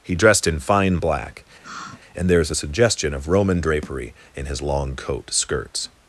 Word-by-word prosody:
He 90 - -4
dressed 100 +3 +6
in 80 -1 0
fine 95 0 +2
black, 85 - -4 0.7
and 90 +1 -2
there 85 -1 +5
is 80 0 -2
a - - -3
suggestion 75 -1 +1
of 70 +2 -9
Roman 95 -1 +2
drapery 80 -2 -4 0.2
in 70 - -10
his 70 -2 -7
long 70 -2 -4
coat - - -8
skirts. - - -1
80 Hz, 175 wpm, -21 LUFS, 70-90 Hz, 0.7 s, dressed